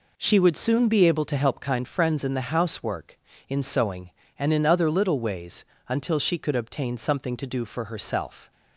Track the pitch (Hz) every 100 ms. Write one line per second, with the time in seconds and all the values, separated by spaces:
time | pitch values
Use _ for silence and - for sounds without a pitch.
0 | _ _ - 202 180 156 - 226 240 214
1 | 170 156 151 139 143 - - 123 123 -
2 | 165 151 135 135 123 160 175 - 117 87
3 | - _ _ - _ 139 131 143 110 92
4 | 90 _ _ _ 143 156 151 175 160 165
5 | 196 139 113 92 87 - - _ - 135
6 | - 151 - 165 - 131 113 - 127 123
7 | - 143 131 123 127 127 113 - 107 110
8 | - 107 71 - - _ _